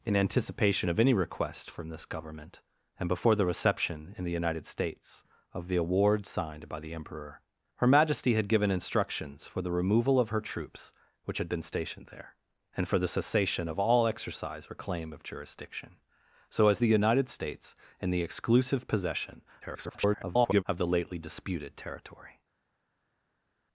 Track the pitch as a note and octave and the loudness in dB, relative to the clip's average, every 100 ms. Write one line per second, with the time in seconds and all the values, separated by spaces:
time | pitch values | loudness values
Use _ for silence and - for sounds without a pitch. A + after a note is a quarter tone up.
0 | - G2+ G2 - - - G#2 G2 F2+ F2 | 2 2 4 0 -2 0 2 2 0 4
1 | B2 G#2+ F2+ - D2+ - - - D#2+ D#2 | 4 4 0 -2 -4 -4 -12 -10 -10 -10
2 | - E2 D#2+ D#2 D#2 - _ _ _ _ | -8 -8 -8 -12 -14 -20 _ _ _ _
3 | F2+ F2+ A#2+ G#2+ F2+ - G#2+ - - D#2 | -2 2 4 4 2 4 2 2 -4 -6
4 | D#2+ G2+ F2 E2+ E2+ D#2+ - - F2 - | -10 -6 -2 0 0 -2 -6 -4 -4 -4
5 | - - _ _ _ F#2+ F2+ F2+ E2+ F#2 | -16 -18 _ _ _ -8 0 0 2 4
6 | G#2 G#2+ G2 - D#2+ D2+ D2+ D#2 D#2 E2 | 4 2 -2 -4 -4 -8 -10 -10 -8 -8
7 | D#2 D#2 D2 - _ _ _ _ B2 C#3+ | -8 -10 -12 -14 _ _ _ _ 4 6
8 | D#3 C#3+ C3 A2 G2+ G#2+ G2+ F#2 - A2 | 6 2 2 2 4 2 4 0 0 0
9 | G2 - D2 C#2+ - - F2 F2 F#2 A2 | 0 -4 -8 -10 -8 -4 0 2 4 4
10 | A#2+ C3 A2+ A2 - - D2+ - - _ | 4 2 2 -2 -4 -8 -8 -12 -18 _
11 | _ _ - - F2 E2+ - F2 D#2+ - | _ _ -8 -4 -2 -2 -2 -4 -4 -8
12 | - - - _ _ _ _ - F#2 F#2+ | -14 -16 -18 _ _ _ _ -4 0 2
13 | F2 G2 - A2 G2 - E2 E2 G#2 A#2+ | 2 0 0 0 0 -2 -4 -2 2 2
14 | A2+ G#2+ - - D#2 D#2 - - - F2 | 2 -2 -8 -8 -8 -8 -12 -10 -6 -4
15 | D#2+ D2 - D2 D2 - - - - F#2 | -6 -10 -12 -12 -12 -14 -12 -14 -16 -20
16 | _ _ _ _ _ - G#2+ G2+ A#2 G#2+ | _ _ _ _ _ 4 6 6 4 6
17 | G#2+ B2 C3 - D2+ - - - - _ | 6 4 0 -4 -6 -6 -14 -18 -20 _
18 | F#2+ F2+ E2+ - - A#2+ B2+ C3+ - G#2+ | -2 0 0 -4 4 4 4 -2 0 -2
19 | F2 D#2 - - _ - - - - - | -2 -4 -8 -14 _ -16 -12 -8 -8 0
20 | G#2 G#2+ F#2 F#2 A#2+ G2+ F#2 F2+ F2 F2 | 0 0 0 2 4 2 2 -2 2 2
21 | E2+ E2+ D#2+ - - E2 C#2+ - - C#2 | 0 -8 -6 -6 -4 -4 -6 -12 -12 -12
22 | - - - _ _ _ _ _ _ _ | -14 -20 -20 _ _ _ _ _ _ _
23 | _ _ _ _ _ _ _ | _ _ _ _ _ _ _